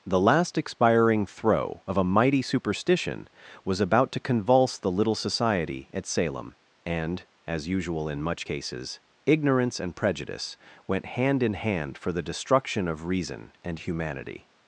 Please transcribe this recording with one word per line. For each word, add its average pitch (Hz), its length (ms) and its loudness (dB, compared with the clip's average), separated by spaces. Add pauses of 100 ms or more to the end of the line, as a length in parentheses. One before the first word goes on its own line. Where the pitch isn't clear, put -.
The 92 140 2
last 135 380 4
expiring 113 680 4
throe 80 580 0
of 95 100 -4
a 95 80 4
mighty 120 380 4
superstition 107 840 -2 (360)
was 95 160 -2
about 104 340 2
to 127 60 -4
convulse 123 600 2
the 98 120 0
little 107 220 2
society 92 800 -2
at 92 140 -6
Salem, 67 480 -4 (300)
and, 85 400 -4 (200)
as 80 220 -4
usual 82 420 -2
in 73 140 -6
much 82 220 -4
cases, 69 580 -8 (260)
ignorance 135 520 2
and 90 180 -6
prejudice 73 600 -4 (300)
went 95 180 -2
hand 131 380 0
in 110 100 0
hand 85 440 -4
for 92 160 -4
the 82 100 -2
destruction 95 640 -2
of 80 200 -4
reason 69 440 -4 (120)
and 85 160 -6
humanity. 76 680 -6 (200)